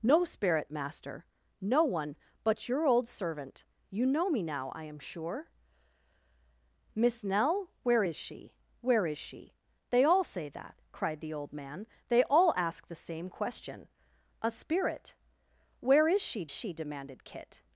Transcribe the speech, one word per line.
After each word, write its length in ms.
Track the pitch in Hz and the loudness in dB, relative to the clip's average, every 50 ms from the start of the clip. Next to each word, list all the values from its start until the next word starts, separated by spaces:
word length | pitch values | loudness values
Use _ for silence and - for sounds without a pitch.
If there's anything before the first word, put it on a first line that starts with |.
| - | 6
'No 220 | 226 285 349 359 | 6 4 4 4
spirit, 460 | - - - - 180 165 156 - _ | 0 -2 -2 0 2 2 2 0 _
master. 540 | 151 151 139 143 - - - 143 - 165 - _ _ _ _ _ _ _ | -6 -4 -4 -4 -6 -8 -10 -10 -10 -10 -14 _ _ _ _ _ _ _
No 220 | 185 202 247 294 330 | -2 2 4 4 4
one 320 | 269 190 160 147 151 180 _ _ _ _ _ _ | 4 2 0 -2 -4 -6 _ _ _ _ _ _
but 240 | 220 214 - - | 0 0 0 0
your 200 | - 247 294 330 | -2 0 2 4
old 200 | 294 240 240 240 | 4 4 4 2
servant. 580 | - - - 202 170 156 147 139 135 _ - - _ _ _ _ _ | -2 -8 -4 -4 -4 -4 -4 -8 -10 _ -16 -20 _ _ _ _ _
You 120 | 190 202 247 | -4 0 0
know 200 | 262 269 302 349 392 | 2 2 2 2 2
me 100 | 320 220 | 0 0
now, 300 | 170 160 151 139 131 135 - | 0 -2 -2 -4 -4 -4 -6
I 120 | 160 156 | -8 -10
am 120 | 156 151 | -10 -12
sure? 540 | 147 - - - 175 160 165 196 269 330 _ _ _ _ _ _ _ _ _ _ _ _ _ _ _ _ _ _ _ _ _ _ _ _ _ _ _ _ _ _ | -12 -12 -12 -8 -6 -6 -4 -6 -6 -8 _ _ _ _ _ _ _ _ _ _ _ _ _ _ _ _ _ _ _ _ _ _ _ _ _ _ _ _ _ _
Miss 280 | 214 226 240 233 - - | 2 2 2 0 0 -4
Nell 460 | 196 190 202 233 294 359 403 381 _ _ _ _ | 0 2 2 2 2 2 -2 -4 _ _ _ _
where 200 | 247 240 233 | 2 4 4
is 140 | 202 180 156 | 4 0 -2
she 380 | - - - 156 - - - _ _ _ _ _ _ | -6 -10 -10 -12 -14 -16 -18 _ _ _ _ _ _
where 260 | - 247 247 220 185 | 0 2 2 4 2
is 120 | 160 151 - | 0 -2 -4
she?' 340 | - - - 113 - - _ _ _ _ _ _ _ _ | -8 -12 -12 -14 -16 -18 _ _ _ _ _ _ _ _
'They 140 | - 247 269 | 4 4 6
all 200 | 302 349 381 370 | 6 6 4 2
say 240 | - - 185 156 147 | 0 -4 -6 -8 -6
that!' 320 | - - - - - _ _ _ | -8 -10 -12 -12 -16 _ _ _
cried 300 | - - 202 165 156 151 | -6 -4 -2 -2 -2 -4
the 140 | 160 156 156 | -6 -6 -4
old 180 | 147 147 147 | -6 -6 -8
man. 340 | 147 147 143 135 143 175 220 _ _ _ _ _ | -8 -10 -10 -8 -10 -10 -10 _ _ _ _ _
'They 160 | 240 233 - - | 4 4 4 6
all 240 | - 320 381 349 - | 6 6 6 6 4
ask 320 | - 175 165 170 - _ _ | 2 0 0 -2 -6 _ _
the 80 | 165 | -12
same 320 | - - - 165 160 170 185 | -12 -8 -8 -6 -6 -6 -8
question. 640 | - - 208 - - - - - 123 101 80 _ _ _ _ _ _ _ _ _ _ _ | -6 -4 -4 -4 -4 -8 -10 -10 -10 -12 -14 _ _ _ _ _ _ _ _ _ _ _
A 80 | - 226 | -4 -4
spirit!' 680 | - - - _ 311 381 359 208 135 - _ - - _ _ _ _ _ _ _ _ _ _ _ _ _ | -4 -4 -4 _ -2 0 0 -2 -4 -4 _ -18 -20 _ _ _ _ _ _ _ _ _ _ _ _ _
'Where 280 | - 247 269 302 311 320 | 2 4 6 6 6 6
is 140 | 359 403 | 4 2
she 240 | - - - 226 165 147 | 0 -2 -4 -4 -6 -6
she?' 240 | - - - 208 160 | -8 -6 -6 -6 -6
demanded 500 | 156 156 147 147 143 139 135 131 - _ | -6 -6 -6 -6 -6 -8 -10 -12 -16 _
Kit. 400 | - - - - _ - - _ _ _ | -14 -14 -14 -12 _ -16 -18 _ _ _